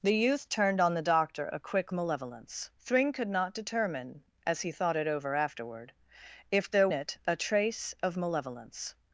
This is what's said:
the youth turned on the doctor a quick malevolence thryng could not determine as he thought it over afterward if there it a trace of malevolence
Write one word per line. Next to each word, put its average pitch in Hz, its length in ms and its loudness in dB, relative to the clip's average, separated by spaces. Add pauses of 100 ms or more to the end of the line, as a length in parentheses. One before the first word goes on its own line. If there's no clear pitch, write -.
the 202 120 4
youth 247 340 2
turned 196 320 2
on 170 140 4
the 160 80 0
doctor 160 460 2
a 156 100 -6
quick - 340 -2
malevolence 131 760 -6 (100)
thryng 262 320 2
could 247 160 -4
not 190 240 0
determine 175 720 -4 (220)
as 170 160 -2
he 170 100 -4
thought 170 240 0
it 156 100 0
over 143 280 -2
afterward 120 580 -4 (580)
if 196 200 0
there 196 220 6
it 143 240 -4 (100)
a 170 100 0
trace 214 680 0
of 180 160 0
malevolence 131 760 -6 (200)